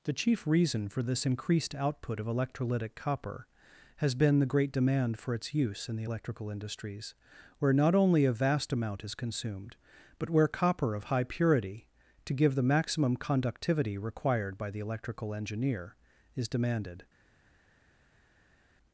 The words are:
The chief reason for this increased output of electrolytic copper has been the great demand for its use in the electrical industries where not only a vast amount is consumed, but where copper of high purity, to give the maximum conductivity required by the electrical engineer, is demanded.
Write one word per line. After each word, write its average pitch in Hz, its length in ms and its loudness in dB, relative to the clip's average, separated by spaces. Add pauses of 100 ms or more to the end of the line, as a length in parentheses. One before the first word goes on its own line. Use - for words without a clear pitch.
The 147 100 -2
chief - 340 0
reason 151 420 2
for 127 140 -2
this 123 240 -2
increased 147 480 0
output 139 440 -4
of 107 60 -6
electrolytic 120 720 -4
copper 120 520 -8 (500)
has 139 180 0
been 143 240 6
the 139 80 4
great 139 240 0
demand 127 480 0
for 123 160 -4
its - 180 -8
use 131 340 -2
in 113 80 -6
the 110 100 -6
electrical 113 480 -8
industries 104 640 -10 (440)
where 139 140 4
not 147 240 6
only 180 280 6
a 127 80 4
vast 135 400 0
amount 113 300 -2
is 104 140 -10
consumed, 110 580 -6 (460)
but 160 100 -4
where 156 160 6
copper 151 480 0
of 104 100 -6
high 127 200 0
purity, 123 640 0 (380)
to 143 80 -4
give 135 200 4
the 131 80 2
maximum 135 540 2
conductivity 127 840 0
required 107 580 -2
by 104 140 -6
the 104 80 -8
electrical 110 560 -6
engineer, 107 640 -4 (400)
is 123 100 -4
demanded. 113 580 -4 (1900)